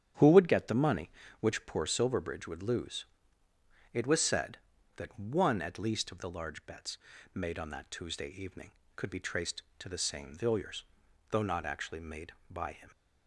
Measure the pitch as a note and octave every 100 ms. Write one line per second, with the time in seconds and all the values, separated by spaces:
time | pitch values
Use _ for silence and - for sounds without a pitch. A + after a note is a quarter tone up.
0 | _ - D3 F3+ F3 G2+ - A2+ D3+ F#2
1 | D#2+ - - - A2 - - F2+ D#2+ -
2 | B2 A#2 D#2 C2+ - E2 G2+ A#2 C2 -
3 | - _ _ _ _ _ _ - - A#2+
4 | A#2+ D#3 - F#2 C2 - _ _ _ -
5 | - - G2+ D3+ F3 G#2+ D#2 G#2 A2+ A2
6 | - F2+ F#2 F2 D#2+ D#2 - - - -
7 | - - - - F2 E2+ D#2 C#2+ - -
8 | E2+ - C#2+ F2+ F#2+ - C#2 _ _ -
9 | G#2+ F#2 - F2+ E2+ - _ _ - F2
10 | - D2 C#2 D2+ A#2 G#2+ C2+ - - _
11 | _ _ _ A2 G#2 E2+ D#2 C#2+ - E2
12 | E2 D#2 E2+ - _ F#2 D#2+ - - -
13 | _ _